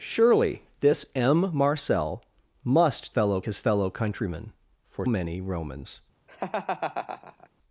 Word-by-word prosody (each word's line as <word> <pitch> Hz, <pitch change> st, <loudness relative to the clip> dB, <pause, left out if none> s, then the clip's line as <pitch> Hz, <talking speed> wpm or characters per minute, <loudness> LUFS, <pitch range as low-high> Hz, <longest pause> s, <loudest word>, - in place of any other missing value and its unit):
Surely 230 Hz, +1 st, +4 dB, 0.2 s
this 145 Hz, +1 st, +4 dB
M. 150 Hz, +8 st, +3 dB
Marcel 140 Hz, +1 st, 0 dB, 0.4 s
must 155 Hz, +4 st, +2 dB
fellow 100 Hz, -5 st, +1 dB
his 105 Hz, -3 st, -2 dB
fellow 100 Hz, -5 st, +1 dB
countrymen 105 Hz, -4 st, -5 dB, 0.3 s
for -, -, -8 dB
many 90 Hz, -7 st, -1 dB
Romans. 90 Hz, -5 st, -7 dB
115 Hz, 95 wpm, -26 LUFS, 95-145 Hz, 0.4 s, Surely